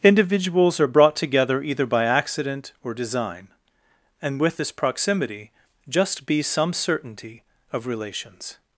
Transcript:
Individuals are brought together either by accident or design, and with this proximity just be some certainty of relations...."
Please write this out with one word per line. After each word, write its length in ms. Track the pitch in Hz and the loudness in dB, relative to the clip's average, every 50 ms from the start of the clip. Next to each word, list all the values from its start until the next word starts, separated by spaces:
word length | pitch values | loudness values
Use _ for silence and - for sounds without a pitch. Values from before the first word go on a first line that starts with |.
| - | 8
Individuals 760 | 202 202 214 202 180 202 196 180 185 170 180 180 175 170 - | 8 6 6 4 4 0 -2 -2 0 2 4 4 4 4 2
are 80 | 156 | 0
brought 280 | 127 120 151 147 151 151 | 4 6 6 6 6 6
together 460 | - 165 143 127 135 131 123 135 135 | 0 -4 0 2 2 2 2 0 -2
either 240 | 143 151 139 135 139 | -2 -4 -2 -2 0
by 200 | 117 123 113 117 | 0 2 2 2
accident 680 | 113 123 143 147 - - 156 139 139 139 139 135 - _ _ - | 2 2 2 0 -2 -8 -6 -6 -6 -8 -8 -12 -16 _ _ -10
or 100 | 120 113 | -10 -8
design, 540 | 117 123 110 120 127 113 98 87 90 98 95 _ _ _ _ _ _ _ _ _ _ _ _ _ _ | -8 -8 -6 -4 -4 -4 -6 -8 -12 -16 -20 _ _ _ _ _ _ _ _ _ _ _ _ _ _
and 220 | - 143 139 135 | -8 -6 -2 0
with 160 | 151 165 - | -2 -2 0
this 160 | - 151 - | -2 -8 -8
proximity 800 | - - - 131 120 - - - 202 190 143 107 104 104 107 _ _ _ _ _ _ _ _ 139 | -4 -2 -4 -2 -2 -2 -2 -2 0 -2 -2 -6 -6 -14 -16 _ _ _ _ _ _ _ _ -2
just 360 | 131 175 196 190 - - - | 0 0 0 0 -4 -10 -4
be 160 | - 156 151 | -2 -2 -2
some 300 | 143 - - 160 156 175 | 0 -2 0 0 0 0
certainty 720 | 170 - - - 165 147 - 120 107 - - 113 113 113 _ _ _ _ _ _ - | -2 -4 -2 -2 -2 -2 -4 -10 -16 -14 -16 -18 -18 -20 _ _ _ _ _ _ -8
of 120 | 123 113 | -6 -4
relations...." 760 | 127 120 110 107 104 92 - - 110 92 _ - - - _ _ _ _ | -6 -6 -6 -6 -8 -8 -10 -12 -12 -16 _ -16 -16 -16 _ _ _ _